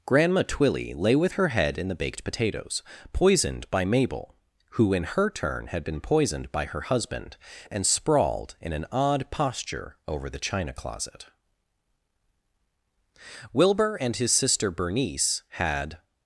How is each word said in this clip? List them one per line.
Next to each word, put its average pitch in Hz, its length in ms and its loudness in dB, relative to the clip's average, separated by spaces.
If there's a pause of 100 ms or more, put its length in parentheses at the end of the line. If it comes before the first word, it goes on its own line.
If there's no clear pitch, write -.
Grandma 165 380 4
Twilly 65 500 0
lay 95 220 4
with 170 180 2
her 185 160 0
head 80 280 2
in 87 100 -4
the 95 80 -2
baked 69 280 -4
potatoes, - 600 -4 (300)
poisoned 160 560 2
by 92 160 2
Mabel, 110 500 0 (360)
who, 101 220 4
in 90 100 2
her 196 260 0
turn 64 380 -4
had 85 160 -4
been 78 180 -6
poisoned 143 500 0
by - 140 -2
her - 160 -8
husband - 560 -4 (320)
and 101 160 -4
sprawled 73 760 0
in 82 120 -4
an 78 180 -4
odd 139 400 0
posture - 680 -4 (100)
over 71 220 -4
the 67 100 -10
china 85 340 -4
closet. - 540 -10 (2250)
Wilbur 202 420 4
and 123 200 -2
his 117 160 0
sister - 400 2
Bernice 90 760 0
had 76 500 -4 (260)